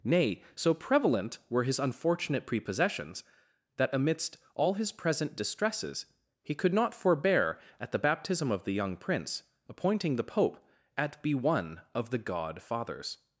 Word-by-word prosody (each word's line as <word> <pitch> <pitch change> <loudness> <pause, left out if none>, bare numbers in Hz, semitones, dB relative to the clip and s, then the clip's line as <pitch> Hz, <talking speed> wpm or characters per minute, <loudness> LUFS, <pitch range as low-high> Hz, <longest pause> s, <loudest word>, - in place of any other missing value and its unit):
Nay, 175 0 +3
so 165 - +4
prevalent 190 - +2
were 125 +1 +3
his 135 +1 +1
unfortunate 140 +3 0
prepossessions, 115 -3 -1 0.5
that - - +2
amidst 160 +4 +1 0.2
all 190 - +3
his 215 0 -1
present 160 -5 -1
distresses, 210 - -2 0.4
he 150 - -4
could 185 +3 +2
not 225 +3 +3
forbear, 175 - +4 0.2
at - - -8
the - - +1
baptism 155 - +1
of 100 -3 -1
the 100 - -2
young 100 -3 -1
prince, - - -2 0.3
appointing 185 -6 +1
the 115 - 0
pope - - 0 0.3
at 150 +1 -2
be 150 0 +1
one 125 - +1
of 120 0 -3
the 125 - 0
god 85 -6 -5
fathers. 115 +3 -5
150 Hz, 150 wpm, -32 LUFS, 115-175 Hz, 0.5 s, so